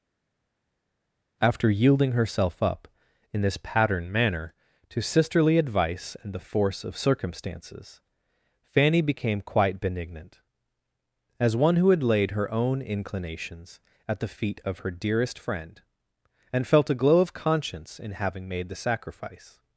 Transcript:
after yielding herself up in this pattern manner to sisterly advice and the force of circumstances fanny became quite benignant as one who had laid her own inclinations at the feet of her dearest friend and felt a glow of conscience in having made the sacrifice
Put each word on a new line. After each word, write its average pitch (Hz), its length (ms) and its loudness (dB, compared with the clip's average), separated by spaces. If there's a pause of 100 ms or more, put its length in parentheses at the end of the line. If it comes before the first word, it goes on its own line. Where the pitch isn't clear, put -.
(1400)
after 117 280 2
yielding 131 420 4
herself 104 500 0
up 90 280 -2 (420)
in 107 100 -2
this 98 140 0
pattern 95 560 0
manner 95 420 -2 (360)
to - 120 -4
sisterly 160 560 2
advice 98 640 -2
and 101 120 -10
the 92 60 -8
force 98 440 -2
of - 140 -8
circumstances - 1040 -4 (600)
fanny 156 380 2
became 131 400 -2
quite 98 400 0
benignant 85 640 -8 (1000)
as 117 160 2
one 160 220 4
who 185 140 6
had 170 120 2
laid 104 280 2
her 104 200 -2
own 127 300 -2
inclinations 87 960 -8 (260)
at 107 140 -4
the 107 80 -4
feet 101 380 -4
of 95 140 -4
her 95 120 -6
dearest 107 480 -2
friend 87 460 -8 (680)
and 123 140 -2
felt 151 240 4
a 139 60 2
glow 143 240 6
of 180 140 0
conscience 147 680 -4
in 104 140 -8
having 95 340 -4
made 90 200 -4
the 92 80 -10
sacrifice - 840 -8 (140)